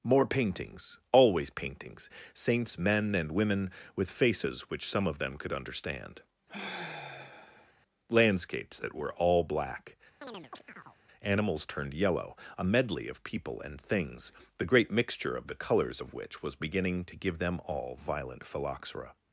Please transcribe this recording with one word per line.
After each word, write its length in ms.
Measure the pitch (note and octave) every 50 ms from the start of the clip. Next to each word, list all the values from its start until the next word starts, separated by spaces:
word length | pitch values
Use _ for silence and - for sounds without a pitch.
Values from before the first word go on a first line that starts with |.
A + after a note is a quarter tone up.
| -
More 220 | A#2 C3 C3+ C3+
paintings, 720 | - - C3+ A#2+ G2 F2+ - - G#1+ - F2+ - - - - _ _
always 400 | - C3 C3 A2+ F2+ E2 C#2+ -
paintings, 580 | _ - D2 C#2+ C#2 - - - A1 - - - - - - - _
saints, 420 | - - - A#2+ A#2+ A#2 G#2+ -
men 380 | - F2 G2+ G#2+ G#2+ G#2+ G#2 G2+
and 180 | F2+ D#2+ D2+
women, 380 | D#2 G2 G#2+ G#2+ G2+ G2 G2 F#2 - - - - _
with 140 | - G2 -
faces 580 | - - C3 A#2+ G#2 - - C#2 B1 B1 -
which 220 | _ D#2 - - -
some 160 | - G#2+ G2+
of 140 | E2+ D#2 D2
them 180 | D2 C2+ C2+
could 160 | C#2 - - D#2+
understand, 720 | C#2 B1+ - C#2 - - - C#2+ B1 G1+ G1+ - - - _ _ _ _ _ - - - - - - E3+ D#3+ D#3 D3 C#3+ C#3 C3+ C3+ C3+ C3+ - - - - - - - - _ _ _ _ _ _ _ _
landscapes 680 | A#2 A2+ A#2 A2 G2 F2+ - - - A#1+ G#1 _ - -
that 160 | - - -
were 180 | - D2 C#2 -
all 300 | - F2 F2 F2 E2+ E2
black, 540 | D2+ D2+ D2 C#2+ C2 A#1 - - - - _ - - _ _ D4 C4 A3+ F#3+ D3+ A#2+ - - - - - G#3+ - A#2+ - _ _ _ - _
animals 440 | - G#2 G2+ G#2 G#2+ G2+ D#2+ D2+ -
turned 280 | - - D#2 C#2+ C#2 C#2
yellow, 420 | D#2 G2 F#2+ E2 C#2 G1+ - - - - - -
a 60 | - F2+
medley 440 | F#2 G#2 B2 C3 A2 F2 C2+ A1+
of 160 | A#1+ B1+ - _
people 380 | - - - - C2+ A#1+ G1+
and 180 | - C#2+ D2+ C#2+
things, 540 | - - A2+ G2 D#2+ B1+ A#1+ B1 - - - - - _ _
the 80 | - -
great 260 | F2 B2+ B2 G2+ -
mixture 420 | G2+ A#2 A#2+ - - - - C2+ B1
of 140 | B1 -
the 80 | - -
colors 460 | - - - A#2+ G2 C#2+ A#1+ B1 -
of 160 | C2 B1+ -
which 260 | A1+ G1+ - - -
was 140 | - D2+ C#2+
beginning 480 | _ D#2+ D#2 E2 F#2+ F#2 F#2 F2+ F2+ F2
to 120 | - -
give 220 | - - F#2+ E2
them 240 | E2 F2 F2 F2+ E2 -
all 280 | - D#2 C2+ B1+ B1+ B1+
violent 460 | - D2 D#2 D2 D2 C2+ B1+ B1 - -
phylloxera. 720 | - - D2 C#2 C#2+ C2+ - - - - - B1+ - - _ _ _